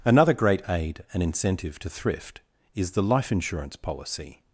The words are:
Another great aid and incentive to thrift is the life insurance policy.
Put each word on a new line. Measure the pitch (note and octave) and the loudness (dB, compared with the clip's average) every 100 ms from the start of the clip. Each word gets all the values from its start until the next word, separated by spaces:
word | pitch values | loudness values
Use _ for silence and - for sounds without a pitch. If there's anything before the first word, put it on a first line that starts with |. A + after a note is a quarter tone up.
Another | - B2+ D#3 | 6 6 6
great | C#3 G#2+ G2 - | 4 4 2 0
aid | F2 D#2+ - - | -2 -2 -8 -6
and | G2 | 0
incentive | E2 - G2+ F#2+ E2 - | 0 0 -2 -2 -6 -8
to | F2 | -12
thrift | - A#2 D2+ - - _ _ _ | -4 -4 -4 -8 -20 _ _ _
is | - F2+ | -4 -2
the | G2+ | 0
life | G2 B2+ - | 2 2 2
insurance | G2 - E2 C#2+ - | -2 -2 -6 -8 -10
policy. | - C#2 C#2 - D2+ - _ | -8 -8 -10 -12 -12 -18 _